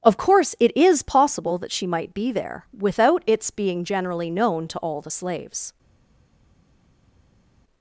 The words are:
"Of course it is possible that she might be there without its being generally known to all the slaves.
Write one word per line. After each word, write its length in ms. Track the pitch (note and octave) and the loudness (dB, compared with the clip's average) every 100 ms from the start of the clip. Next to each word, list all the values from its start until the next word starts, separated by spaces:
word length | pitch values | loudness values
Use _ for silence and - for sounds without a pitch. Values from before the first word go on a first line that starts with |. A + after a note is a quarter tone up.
"Of 140 | A#3 - | 4 4
course 380 | - G4 D4+ - | 4 4 4 2
it 160 | A#3 | 2
is 280 | B3+ F4+ D4+ | 4 4 4
possible 540 | - C4 C#4 - E3+ F3+ | 2 2 2 -2 -6 -6
that 120 | F3 | -6
she 140 | - | -6
might 280 | F3+ E3+ - | -4 -4 -6
be 180 | - A#3+ | -8 -6
there 340 | G3+ - B1 _ A3 | -6 -8 -14 _ -4
without 460 | G3 - A#3+ E4+ - | -4 4 4 4 2
its 240 | A3 - | 0 -2
being 320 | - G3 F3 | -4 -4 -4
generally 460 | F3 G3 F#3 E3+ E3+ | -4 -4 -4 -4 -4
known 360 | F3 A#3 E3 D#3+ | 0 0 -2 -6
to 100 | - | -8
all 240 | E3 D3 | -6 -8
the 100 | D#3 | -10
slaves. 640 | - F3+ D#3+ B2+ - - _ _ _ _ _ _ _ _ _ _ _ _ _ _ _ _ _ _ _ _ _ | -8 -6 -8 -8 -12 -14 _ _ _ _ _ _ _ _ _ _ _ _ _ _ _ _ _ _ _ _ _